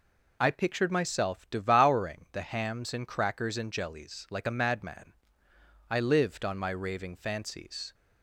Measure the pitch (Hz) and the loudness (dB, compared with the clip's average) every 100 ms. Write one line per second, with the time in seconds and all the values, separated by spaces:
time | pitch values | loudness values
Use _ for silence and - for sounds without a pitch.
0 | _ _ _ _ 131 - 185 - 180 180 | _ _ _ _ 0 2 -2 0 0 0
1 | 170 - 98 92 - 113 101 117 139 127 | -2 0 -2 -2 -6 -2 6 8 8 6
2 | 90 78 87 98 92 113 110 117 120 120 | 0 -8 -10 -10 -6 -4 -4 -6 -6 -6
3 | 120 - 101 - 113 110 110 104 87 78 | -6 0 0 0 -4 -2 -4 -4 -6 -8
4 | 76 - - 98 117 120 120 120 90 - | -14 -16 -8 -4 -4 0 0 0 -4 -10
5 | - _ _ _ _ _ - - _ 120 | -18 _ _ _ _ _ -20 -20 _ 0
6 | 120 151 113 - 101 95 95 92 95 92 | 4 4 4 0 -4 -2 -4 -2 -4 -4
7 | 92 90 107 107 104 85 - - - _ | -8 -6 -4 -4 -6 -12 -12 -12 -14 _
8 | _ _ | _ _